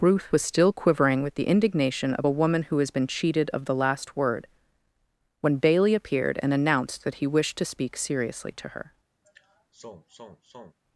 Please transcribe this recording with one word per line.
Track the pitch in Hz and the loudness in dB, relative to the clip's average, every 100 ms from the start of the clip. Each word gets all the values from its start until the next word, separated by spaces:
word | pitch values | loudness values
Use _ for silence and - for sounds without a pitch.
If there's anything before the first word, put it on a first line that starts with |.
Ruth | 175 190 - | 4 2 2
was | 156 | 0
still | - - 180 | 0 2 2
quivering | - 175 151 139 131 | 4 0 4 2 2
with | 143 | -2
the | - - | -4 2
indignation | 196 214 165 131 - 135 | 4 4 2 0 -2 -4
of | - | 0
a | 143 | 0
woman | 143 160 165 | 2 2 0
who | 156 147 | -2 -2
has | 143 | 0
been | 139 131 | -2 -4
cheated | - 165 156 151 | -2 0 0 -2
of | 139 | -4
the | 135 | -4
last | 131 135 139 - | 0 0 -2 -8
word | - 135 113 - _ _ _ _ _ _ _ _ _ | -4 -2 -2 -10 _ _ _ _ _ _ _ _ _
when | 151 139 | -2 2
Bailey | 156 170 208 | 4 4 4
appeared | 214 - 135 139 - | 0 0 -2 0 -2
and | 139 | 0
announced | 139 147 139 127 - | 0 2 2 -2 -8
that | 143 | -8
he | - 139 | -4 -2
wished | 151 151 - | 0 -2 -4
to | |
speak | 170 - 127 - | -6 -4 -8 -6
seriously | - 139 117 - - | -6 -4 -4 -8 -14
to | - - | -12 -14
her. | - - _ _ _ _ _ _ _ _ _ 117 92 _ - 113 87 _ 123 98 _ _ | -14 -16 _ _ _ _ _ _ _ _ _ -20 -20 _ -20 -20 -20 _ -20 -20 _ _